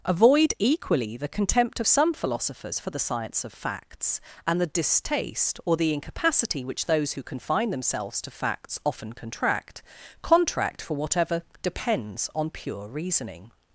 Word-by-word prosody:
Avoid 255 - +6
equally 155 - +1
the 145 +3 -5
contempt 230 +7 +1
of 230 - 0
some 305 +4 +6
philosophers 320 - -3
for - - -7
the - - -6
science - - -1
of - - -10
facts, - - -4 0.2
and 170 +2 +1
the 175 - +2
distaste 150 - +1
or 170 - +3
the 160 -1 +1
incapacity 175 - +1
which 130 - -3
those 155 -3 +1
who 135 - -7
confine 155 - -2
themselves 130 -9 -2
to - - -9
facts - - -4
often 110 +1 -4
contract 115 -1 -3 0.4
contract 340 0 +3
for 155 -3 -5
whatever 170 +3 0 0.2
depends 150 - -2
on 155 0 -2
pure 100 -9 -8
reasoning. 125 - -3
165 Hz, 150 wpm, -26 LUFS, 130-220 Hz, 0.4 s, Avoid